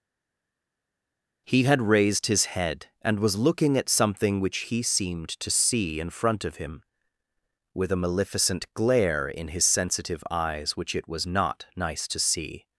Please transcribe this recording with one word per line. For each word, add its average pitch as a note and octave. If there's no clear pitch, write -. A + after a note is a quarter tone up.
He B2+
had C3
raised G#2
his G#2
head, E2+
and G#2+
was G2+
looking C#3+
at -
something G2+
which -
he A#2
seemed F2
to -
see E2+
in E2+
front A2
of D#2+
him D2+
with F2+
a F#2+
maleficent F2+
glare G#2
in D#2
his E2
sensitive -
eyes D#2+
which -
it -
was E2
not F2+
nice E2
to -
see. -